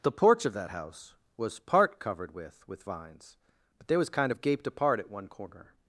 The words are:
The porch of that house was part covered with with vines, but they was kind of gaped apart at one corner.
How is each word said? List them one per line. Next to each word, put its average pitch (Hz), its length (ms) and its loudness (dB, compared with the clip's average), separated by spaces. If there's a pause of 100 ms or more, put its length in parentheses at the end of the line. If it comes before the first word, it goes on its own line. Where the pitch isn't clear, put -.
The 139 80 4
porch 226 340 6
of 117 80 0
that 95 180 -8
house 80 460 -12 (240)
was 113 200 -4
part - 400 4
covered 87 360 -6
with 80 340 -14
with 92 140 -12
vines, 82 560 -12 (400)
but - 100 -20
they 165 80 2
was 175 140 0
kind 139 200 0
of 120 120 -2
gaped 143 260 0
apart 135 320 0
at 95 100 -10
one 98 200 -12
corner. 87 460 -18 (140)